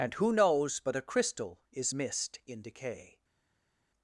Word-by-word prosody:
And 125 Hz, -1 st, -2 dB
who 220 Hz, +4 st, +3 dB
knows 155 Hz, -10 st, +5 dB
but 130 Hz, -, -3 dB
a 135 Hz, -, -1 dB
crystal 245 Hz, -, -1 dB
is 130 Hz, 0 st, -1 dB
mist 135 Hz, +1 st, -3 dB
in 120 Hz, -4 st, -12 dB
decay? -, -, -11 dB
145 Hz, 150 wpm, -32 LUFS, 130-210 Hz, -, knows